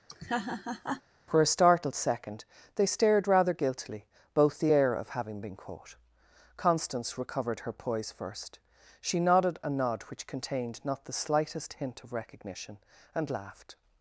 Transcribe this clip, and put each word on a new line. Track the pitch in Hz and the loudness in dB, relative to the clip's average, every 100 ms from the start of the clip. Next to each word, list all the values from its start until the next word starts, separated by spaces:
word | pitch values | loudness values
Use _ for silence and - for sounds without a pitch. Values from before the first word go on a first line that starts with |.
| _ - - 240 202 226 - - - 269 _ _ - | _ -20 -6 -4 -4 -8 -8 -10 -8 -8 _ _ 0
For | 160 | 2
a | 156 | 4
startled | - 175 170 143 | 6 6 6 2
second | - - 117 - 104 - - - | -4 -2 -2 -6 -14 -16 -20 -10
they | - 196 | -2 0
stared | - 214 208 202 | 4 4 4 6
rather | 190 180 | 4 4
guiltily | 170 135 127 - 107 _ _ _ | 2 -2 -2 -10 -12 _ _ _
both | - 147 - | 4 4 4
the | 156 | 4
air | 147 135 | 6 6
of | 113 - | 2 -4
having | 127 107 104 | -6 -6 -8
been | 104 92 | -10 -12
caught. | - 87 - - _ _ _ _ _ | -12 -14 -16 -20 _ _ _ _ _
Constance | - 180 165 - 123 117 - | 0 2 2 -2 -6 -6 -8
recovered | 127 139 117 110 123 | -6 -4 -2 -4 -6
her | |
poise | - - 113 110 | -6 -4 -4 -6
first; | - 95 107 - - _ _ _ _ | -10 -10 -10 -14 -18 _ _ _ _
she | - 175 | -4 0
nodded | 175 180 180 160 | 6 6 4 -2
a | 151 | -4
nod | 139 127 110 | 0 0 -2
which | - - - | -8 -14 -10
contained | 131 - 135 120 113 | -8 -4 -4 -4 -6
not | 143 135 | -6 -6
the | - - | -6 -8
slightest | - 151 156 160 - | 0 0 0 -8 -12
hint | - 135 - | -8 -8 -8
of | 117 | -8
recognition | 120 110 107 101 90 - 104 _ _ _ | -8 -8 -14 -14 -12 -14 -16 _ _ _
and | 165 143 | -6 -4
laughed. | 117 98 - - - _ _ | -6 -8 -18 -20 -20 _ _